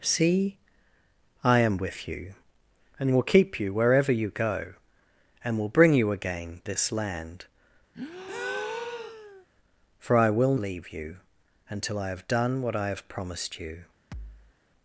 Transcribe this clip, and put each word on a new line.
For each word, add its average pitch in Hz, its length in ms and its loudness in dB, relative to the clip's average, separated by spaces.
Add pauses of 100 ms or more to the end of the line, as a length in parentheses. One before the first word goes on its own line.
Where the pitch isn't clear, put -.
See, 185 560 2 (840)
I 123 160 6
am 110 180 4
with - 300 -6
you, 82 260 -8 (680)
and 135 140 2
will 127 100 4
keep 190 360 6
you 98 140 -2
wherever 127 380 4
you 110 180 0
go 92 440 -4 (680)
and 113 140 -2
will 107 120 -2
bring 165 240 8
you 113 180 4
again 85 520 -6
this - 280 -4
land; 90 540 -6 (2500)
for - 180 0
I 113 140 4
will 131 260 2
leave 98 320 -6
you 82 280 -10 (520)
until 104 300 -6
I 95 100 -4
have 92 180 -8
done 123 340 0
what 117 140 -4
I 101 140 -2
have 95 180 -8
promised - 520 -8
you." 85 260 -12 (1000)